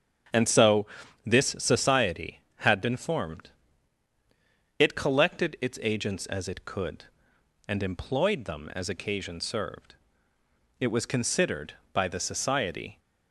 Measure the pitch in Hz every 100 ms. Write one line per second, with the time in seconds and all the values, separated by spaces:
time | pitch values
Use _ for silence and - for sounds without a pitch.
0 | _ _ _ 113 113 - 110 104 101 -
1 | - _ - 120 143 - - 120 - 131
2 | 104 82 80 - _ _ 123 101 117 123
3 | - 160 82 78 - _ _ _ _ _
4 | _ _ _ _ _ _ _ _ 147 -
5 | 151 135 170 - 170 - 127 - 113 107
6 | 104 95 - 95 92 90 - - 87 -
7 | - _ _ _ _ _ - 101 95 90
8 | - 131 190 190 101 76 76 92 92 92
9 | - 101 90 85 - 113 92 - _ -
10 | _ _ _ _ _ _ _ _ 123 117
11 | - 127 113 - 180 82 76 - _ -
12 | 92 92 - 98 - 139 98 67 58 -
13 | _ _ _